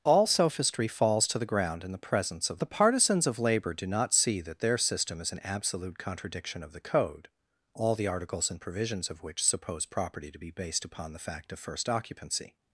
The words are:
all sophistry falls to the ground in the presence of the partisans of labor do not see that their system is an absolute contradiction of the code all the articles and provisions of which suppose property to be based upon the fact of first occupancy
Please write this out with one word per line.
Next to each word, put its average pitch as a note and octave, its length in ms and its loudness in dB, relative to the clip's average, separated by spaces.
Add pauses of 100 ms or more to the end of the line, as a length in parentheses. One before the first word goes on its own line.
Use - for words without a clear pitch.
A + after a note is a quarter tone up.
all F3+ 220 8
sophistry - 600 2
falls A2 400 4
to - 100 -2
the A2+ 80 0
ground F2 380 0
in F#2 80 -8
the F#2+ 160 -10
presence F#2 420 0
of F#2 100 -6
the - 60 2
partisans G#3+ 600 4
of A#2 140 0
labor A2+ 340 2
do F#2 140 -6
not G#2+ 260 0
see G2+ 280 4
that D#2+ 180 -10
their A#2 180 2
system - 440 -2
is E2 100 -4
an F2+ 140 -8
absolute F#2 520 -4
contradiction F#2 640 -8
of D#2 120 -12
the E2+ 80 -14
code D#2+ 480 0 (440)
all A2+ 220 2
the G#2 120 -2
articles F2+ 440 -4
and E2 80 -8
provisions G2 500 -6
of - 140 -12
which D#2 220 -6
suppose - 400 -2
property E2+ 440 -4
to D2+ 100 -16
be E2+ 120 -10
based E2 360 -6
upon D#2+ 280 -10
the D#2 80 -14
fact - 320 -10
of - 60 -12
first - 280 -8
occupancy - 680 -6 (180)